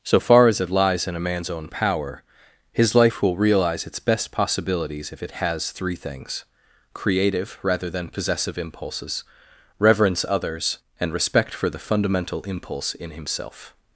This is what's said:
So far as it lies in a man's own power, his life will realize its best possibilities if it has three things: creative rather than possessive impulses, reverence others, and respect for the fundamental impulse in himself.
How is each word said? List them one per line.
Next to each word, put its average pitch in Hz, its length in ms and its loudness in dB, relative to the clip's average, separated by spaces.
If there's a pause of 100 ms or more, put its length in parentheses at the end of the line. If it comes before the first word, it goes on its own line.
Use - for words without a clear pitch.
So - 160 2
far 120 280 8
as 110 120 2
it 90 100 -2
lies 95 380 2
in 87 80 -4
a 85 40 -4
man's 90 300 -4
own 82 180 -6
power, 80 560 -4 (480)
his 113 240 2
life 117 260 6
will 92 140 2
realize 92 500 2
its - 140 -10
best - 320 -2
possibilities 82 800 -2
if 78 100 -12
it - 100 -8
has 82 400 -4
three 90 240 -4
things: - 500 -10 (480)
creative 95 680 0
rather 90 280 0
than 87 180 -6
possessive 90 500 -4
impulses, - 680 -8 (540)
reverence 104 500 6
others, 82 520 -4 (200)
and 82 140 -2
respect - 400 0
for - 160 -2
the - 100 -6
fundamental 95 640 0
impulse 82 500 -6
in 82 180 -10
himself. - 640 -10 (220)